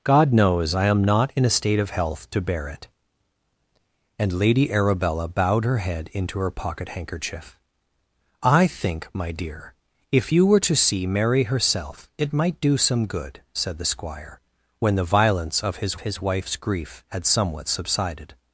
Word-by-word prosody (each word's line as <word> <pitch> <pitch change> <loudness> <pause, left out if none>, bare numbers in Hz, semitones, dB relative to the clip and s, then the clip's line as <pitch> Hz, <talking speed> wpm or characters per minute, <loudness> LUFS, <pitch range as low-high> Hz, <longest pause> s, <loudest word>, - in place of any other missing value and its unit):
God 140 0 +5
knows 90 -7 +3
I 95 +2 +1
am 105 0 +3
not 105 +6 +3
in 130 -2 +3
a - - +3
state 105 -1 +2
of 100 -1 -1
health 80 -5 -4
to 105 - -1
bear 85 -5 -4
it!" 70 - -14 1.3
And 105 -4 -1
Lady 115 +9 +2
Arabella 90 -5 0
bowed 95 +5 +1
her 125 +2 0
head 90 -6 -5
into 95 0 -5
her 95 -1 -1
pocket 90 - -8
handkerchief. - - -9 0.8
"I 165 +8 +6
think, 90 - -5
my 90 -4 -5
dear, 80 -2 -11 0.4
if 135 +3 +2
you 175 +4 +6
were 205 0 +6
to 165 -5 +2
see 95 -7 +4
Mary 115 +8 +1
herself 125 0 -1
it 150 -1 -3
might 160 +3 -1
do 145 -2 +3
some 120 -4 +3
good," 85 -9 -9
said - - -3
the - - -10
squire, - - -5 0.4
when 105 -3 +1
the 95 -2 -2
violence 100 -4 +2
of 100 -4 -3
his 95 -3 -4
his 100 -3 -6
wife's 95 -1 -3
grief 75 - -6
had 95 -2 -7
somewhat 85 -10 +1
subsided. - - -3
100 Hz, 170 wpm, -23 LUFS, 90-120 Hz, 1.3 s, I